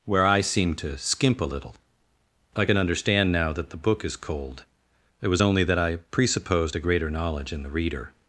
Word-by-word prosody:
Where 95 -2 +3
I 100 0 +6
seem 95 -4 +1
to 75 -3 -7
skimp 125 - +1
a - - +1
little, 70 0 -9 0.8
I - - +2
can 105 - +3
understand 95 +1 +2
now 80 -2 +1
that 85 0 -7
the - - -12
book 105 +5 -1
is - - -4
cold, 70 -2 -9 0.6
it 100 - -2
was 90 +2 +3
only 95 -2 +4
that 90 -1 +2
I 85 -1 0
presupposed 90 - +1
a - - -3
greater 85 -2 0
knowledge 80 -4 -5
in 75 -4 -7
the 70 - -11
reader. 80 -6 -4
85 Hz, 205 wpm, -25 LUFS, 80-100 Hz, 0.8 s, I